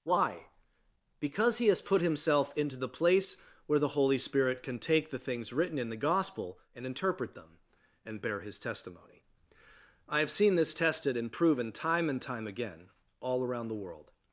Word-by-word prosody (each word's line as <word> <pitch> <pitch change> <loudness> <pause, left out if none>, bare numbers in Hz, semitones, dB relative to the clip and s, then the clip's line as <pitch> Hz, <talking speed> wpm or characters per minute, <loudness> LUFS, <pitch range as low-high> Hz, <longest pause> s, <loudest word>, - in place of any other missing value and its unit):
Why? - - 0 0.7
Because 215 +11 +2
he 235 - +1
has 200 -4 +5
put 195 -2 +2
himself 150 -4 +3
into 145 -2 -1
the 130 0 -5
place 185 +3 +3 0.3
where 150 0 +3
the 145 -1 +1
Holy 135 -1 +2
Spirit 130 -1 +1
can 125 -2 -6
take 155 +4 +2
the 130 - -5
things 120 -3 -5
written 160 +2 -1
in 120 -3 -3
the 115 - -6
Gospel 170 - -1 0.2
and 120 - -10
interpret 160 +8 -3
them - - -20 0.5
and 110 -2 -10
bear 100 -2 -4
His 105 -1 -2
testimony. - - -6 0.9
I 150 - +1
have 155 -1 +2
seen 205 -2 +6
this 160 -2 +5
tested 160 -4 +2
and 115 -1 -4
proven 135 -7 +1
time 165 +7 0
and 130 -3 -3
time 120 -4 -4
again 95 -5 -9 0.3
all 125 0 -2
around 120 -2 -4
the 110 - -6
world. 100 -3 -12
140 Hz, 180 wpm, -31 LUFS, 120-165 Hz, 0.9 s, seen